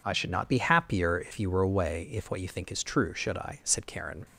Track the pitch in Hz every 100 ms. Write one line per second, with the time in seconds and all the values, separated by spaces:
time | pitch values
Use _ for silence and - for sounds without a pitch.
0 | 101 92 - 92 117 127 - 170 - 101
1 | 85 87 - - 98 92 95 98 82 82
2 | 98 110 - 98 92 - 90 98 - 151
3 | 87 73 - - - - - - - -
4 | - - -